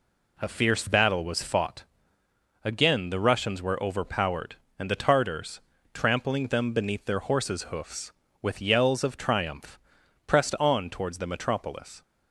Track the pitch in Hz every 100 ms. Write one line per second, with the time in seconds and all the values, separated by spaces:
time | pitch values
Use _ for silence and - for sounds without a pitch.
0 | _ _ _ _ 107 - 117 110 - 104
1 | 110 92 85 85 - 95 82 - - _
2 | _ _ _ _ _ _ 110 113 151 127
3 | 90 95 113 123 - 95 92 95 101 95
4 | 87 - 95 87 - - _ - 95 104
5 | - 139 120 80 - - _ _ _ -
6 | 113 123 - 135 131 120 120 113 101 101
7 | - 98 - 139 - 92 - 82 - -
8 | - _ _ _ 104 - 98 113 127 131
9 | 135 - - 107 82 71 - - _ _
10 | _ _ - 151 - - 147 123 87 -
11 | 92 85 87 90 - 110 - - - -
12 | _ _ _